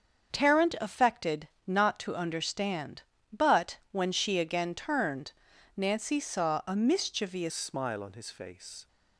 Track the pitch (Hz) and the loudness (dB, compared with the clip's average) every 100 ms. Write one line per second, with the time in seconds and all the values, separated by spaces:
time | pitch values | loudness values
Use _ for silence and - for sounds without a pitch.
0 | _ _ _ - 285 302 339 - 202 - | _ _ _ 2 4 6 4 0 -6 4
1 | 247 - 170 151 156 _ - 185 208 - | 2 4 -4 -4 -8 _ -2 2 2 0
2 | - - 170 160 156 - 202 175 131 - | -8 -4 -4 -4 -4 -4 -4 -4 -6 -12
3 | _ _ _ 214 302 196 180 - _ 196 | _ _ _ 2 6 6 4 -12 _ 0
4 | 180 180 - 185 165 175 175 170 - 285 | 0 0 0 0 0 0 -2 -4 -2 0
5 | 180 135 151 _ _ - _ - 196 220 | 0 -2 -10 _ _ -20 _ -4 -2 -2
6 | - 294 - - 165 156 - 202 233 381 | -2 -4 -2 0 0 0 -2 2 4 2
7 | - - 196 185 165 - - 139 127 107 | 0 -4 -4 -4 -4 -4 -6 -4 -4 -4
8 | 101 117 - - 92 87 - - - _ | -6 -12 -14 -12 -14 -12 -16 -18 -20 _
9 | _ | _